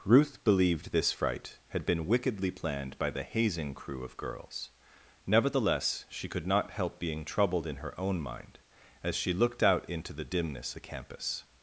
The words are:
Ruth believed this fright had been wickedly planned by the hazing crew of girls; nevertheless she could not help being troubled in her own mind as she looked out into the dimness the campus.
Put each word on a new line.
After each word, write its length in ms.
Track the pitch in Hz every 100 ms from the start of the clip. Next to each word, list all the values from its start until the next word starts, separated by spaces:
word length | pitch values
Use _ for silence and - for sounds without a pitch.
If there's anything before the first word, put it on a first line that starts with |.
Ruth 400 | 95 127 151 -
believed 480 | - 95 92 82 -
this 200 | 85 -
fright 500 | - 67 62 - - _
had 160 | 92
been 220 | 80 85 80
wickedly 440 | 123 127 104 92
planned 460 | - 80 71 67 -
by 120 | 73
the 140 | 67
hazing 520 | 67 113 117 85 73
crew 300 | 67 - 65
of 100 | 64
girls; 540 | - 65 55 - - - _ - - - _ -
nevertheless 800 | 110 127 131 101 73 - - -
she 200 | - 87
could 180 | 92 82
not 240 | 101 -
help 280 | - 87 -
being 240 | 82 78
troubled 420 | 76 - 101 87 78
in 100 | 71
her 220 | 73 -
own 220 | 98 90
mind 380 | 69 55 - - _ - - -
as 140 | 87 85
she 160 | -
looked 280 | 87 120 -
out 280 | 101 87 -
into 240 | 85 -
the 100 | 76
dimness 500 | 73 90 82 65 -
the 60 | -
campus. 640 | - 67 - - - - - _